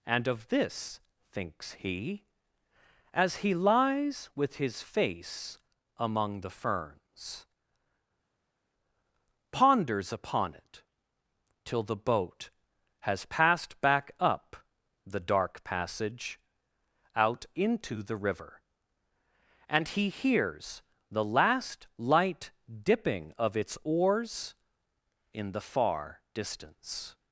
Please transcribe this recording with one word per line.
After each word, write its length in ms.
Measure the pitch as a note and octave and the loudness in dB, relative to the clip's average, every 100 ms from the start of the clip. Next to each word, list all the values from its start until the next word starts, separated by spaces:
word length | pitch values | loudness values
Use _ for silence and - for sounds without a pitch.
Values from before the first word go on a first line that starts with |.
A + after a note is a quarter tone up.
And 220 | - A#2+ B2 | 0 0 2
of 200 | A#2+ - | -4 -2
this 520 | C#4 C#3+ - - - _ _ _ | 0 0 -4 -12 -14 _ _ _
thinks 420 | - E2+ - - | -8 -8 -10 -16
he, 520 | - G2 F#2 C3 G3+ _ _ _ _ _ _ _ _ _ | -8 -4 -4 -6 -8 _ _ _ _ _ _ _ _ _
as 240 | D#3+ F#3 - | 2 2 2
he 160 | G3+ | 0
lies 760 | F3 G3 A#3 C4+ C#4 C#4+ C4+ - | 4 6 6 4 2 -2 -6 -12
with 200 | - C#3+ | -2 -2
his 260 | - C3+ - | 0 -4 -4
face 800 | - - C#3+ E2+ E2+ - - - _ _ _ - | -4 0 0 -2 -12 -12 -12 -14 _ _ _ -4
among 440 | A#2 A2 G#2 G2+ | 0 0 0 -2
the 80 | F#2 | -8
ferns; 960 | - B2 F#2+ D2+ D2 _ - - - - _ _ _ _ _ _ _ _ _ _ _ _ _ _ _ _ _ _ _ _ | -6 -2 -2 -4 -14 _ -18 -14 -14 -16 _ _ _ _ _ _ _ _ _ _ _ _ _ _ _ _ _ _ _ _
ponders 600 | - C4 C4 C#3 G2+ F#2+ | 6 6 6 4 0 -2
upon 420 | G#2+ - B2+ F#2 | -8 -2 0 0
it 280 | - _ - _ _ _ _ _ _ _ _ | -4 _ -20 _ _ _ _ _ _ _ _
till 180 | - A#2+ | -2 -2
the 140 | G#2+ G#2 | 0 -2
boat 540 | - A2+ F2 _ - _ _ _ _ _ | 2 2 2 _ -20 _ _ _ _ _
has 240 | - G2 | -2 -2
passed 560 | - - D#3+ F3 - - | -4 4 4 4 -2 0
back 340 | C#3 C#3 - - | 2 2 0 0
up 400 | F3 F#2+ _ - _ _ _ _ - | 2 2 _ -20 _ _ _ _ -6
the 140 | G2 | -6
dark 440 | F2 G2+ F2+ - | 2 2 2 -4
passage 760 | - F#2 F2 - G#2+ A#2+ - - _ _ _ _ _ _ _ A#2 | -6 -4 -4 -4 -6 -6 -12 -12 _ _ _ _ _ _ _ 2
out 300 | A2 A#2 - - | 2 2 -8 -2
into 460 | G#3 A#3 - A2 | 0 0 -4 -6
the 140 | G#2 A2 | -4 -2
river, 440 | G2+ F#2+ E2+ - _ _ _ _ _ _ _ _ _ _ - | -2 -2 -8 -18 _ _ _ _ _ _ _ _ _ _ 0
and 180 | D3+ D#3+ | 0 0
he 220 | G3+ G3+ | -2 -2
hears 760 | - C4+ A3+ G2 D2+ - - _ _ _ | 0 2 2 0 -4 -14 -16 _ _ _
the 140 | A2 | -2
last 640 | G#2 A#2+ G3 B3+ - - - - | 2 4 4 2 -4 -14 -18 -8
light 540 | A#2 D#3 F#3 E3 - _ - A2 | 4 4 4 -4 -14 _ -18 -4
dipping 520 | G#2+ A3+ F3 G2 D#2 - | 0 2 0 -4 -6 -2
of 200 | A2+ G#2+ | 0 0
its 220 | G2+ - | -4 -6
oars 720 | D#3 E3 F#3 G#3 A#3 - - - _ _ _ _ _ _ _ | -2 2 2 0 -4 -10 -12 -14 _ _ _ _ _ _ _
in 180 | A2 G2+ | -8 -6
the 100 | G2 | -6
far 600 | - C#3 A2 D#2 D2 - _ | -4 0 2 0 -6 -14 _
distance. 840 | A2 G#2 - D#2 E2+ - - - - _ | -8 -8 -8 -14 -16 -12 -10 -12 -18 _